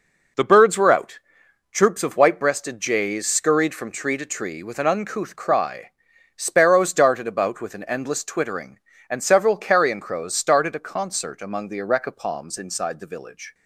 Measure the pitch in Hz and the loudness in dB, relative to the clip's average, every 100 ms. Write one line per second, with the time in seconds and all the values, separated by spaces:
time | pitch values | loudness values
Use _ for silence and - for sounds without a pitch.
0 | _ _ _ - - 202 220 196 190 95 | _ _ _ -4 6 6 6 4 4 4
1 | - - _ _ _ _ _ - 208 - | 0 -20 _ _ _ _ _ 2 2 2
2 | 151 - 147 165 143 139 - 117 123 110 | -6 4 4 4 -2 -2 -10 -8 -2 0
3 | 101 107 104 - 156 151 156 - 117 - | 0 -4 -4 0 2 2 0 -4 -12 -6
4 | 139 135 147 - 101 80 101 120 147 196 | -6 -4 -6 -8 -8 -8 -10 -2 0 0
5 | 208 220 156 - - 135 76 62 - _ | -4 -8 -10 -8 0 0 0 -8 -18 _
6 | _ _ _ - - - 165 185 180 - | _ _ _ -10 0 4 6 6 4 4
7 | 139 123 113 110 101 120 107 101 107 127 | 4 4 -4 -2 -2 -2 -10 -10 -8 -6
8 | 131 147 - 175 127 92 65 67 _ _ | -4 -8 -6 -6 -4 -6 -10 -20 _ _
9 | _ 127 - 190 214 202 - 185 147 104 | _ -8 2 4 4 -2 2 2 2 -2
10 | - 90 85 - - 143 156 151 - 190 | -6 -8 -4 -4 2 2 2 -8 -10 -8
11 | 196 - 80 71 98 101 104 101 98 127 | -6 -6 -8 -12 -8 -8 -6 -8 -2 -2
12 | - _ 101 73 78 - 92 - 85 80 | -2 _ -6 -6 -10 -12 -10 -6 -6 -8
13 | 87 82 62 - - _ | -12 -14 -14 -18 -20 _